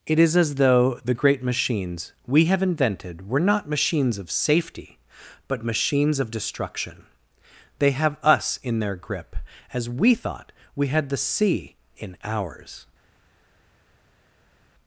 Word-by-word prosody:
It 155 - 0
is 165 0 +5
as 165 -5 +3
though 130 -2 +4
the 125 - +1
great 140 +2 +2
machines 100 -9 -2
we 150 +6 +5
have 190 +2 +2
invented 100 - -2
were 135 +4 +1
not 205 0 +1
machines 140 -5 +1
of 95 -3 -10
safety, 165 +2 0 0.5
but 130 -4 -4
machines 140 +6 +1
of 115 -5 -2
destruction. 110 -2 -6 0.7
They 140 -1 +4
have 150 +2 0
us 155 0 +4
in 120 -3 -2
their 100 -2 -2
grip 90 - -9 0.4
as 120 -1 -3
we 215 - +4
thought 225 - -6 0.2
we 145 0 +1
had 145 0 0
the 140 - -2
sea 175 - 0 0.2
in 90 - -11
ours. 105 - -7
135 Hz, 135 wpm, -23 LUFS, 115-155 Hz, 0.7 s, is